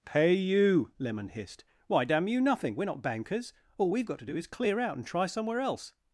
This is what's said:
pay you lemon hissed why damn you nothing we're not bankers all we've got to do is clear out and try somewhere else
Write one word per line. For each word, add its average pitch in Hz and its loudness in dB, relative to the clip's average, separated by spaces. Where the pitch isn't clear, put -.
pay 160 4
you 190 4
lemon 107 -4
hissed - -12
why 131 2
damn 156 2
you 247 0
nothing 233 0
we're 165 -2
not 143 -6
bankers 135 -4
all 185 2
we've 233 0
got 160 -6
to 110 -14
do 147 -6
is 170 -6
clear 220 -2
out 226 -2
and 123 -8
try 180 0
somewhere 220 -4
else 240 -4